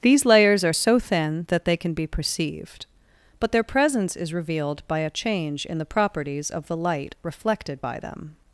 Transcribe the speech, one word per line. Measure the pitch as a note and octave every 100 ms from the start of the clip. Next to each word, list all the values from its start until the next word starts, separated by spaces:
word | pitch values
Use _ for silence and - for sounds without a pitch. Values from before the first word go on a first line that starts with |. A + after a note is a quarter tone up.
These | A#3+ C#4
layers | B3 A3 G#3 G3+
are | F3
so | D#3+ - A#3+
thin | - F3 D3+ D#3+ E3
that | E3+
they | - E3+
can | F3
be | D#3+ D#3
perceived, | - D3 - D3+ D#3 - - - _ _ _ _ _
but | A3+
their | A3+
presence | A3 C4+ D4+ B3+ F#3
is | - E3+
revealed | E3+ D#3+ D#3+ C#3+ D3 -
by | D#3
a | D#3
change | - A3+ G3+ D3+ C#3+
in | - D#3+
the |
properties | D3+ A3 G#3 E3 C#3+ C#3+ D3+
of | E3+ C#3+
the | E3
light | F3 D3+ C#3 -
reflected | E3+ - A3 G#3+ - C#3
by | B2+ -
them. | - - D3+ D#3 _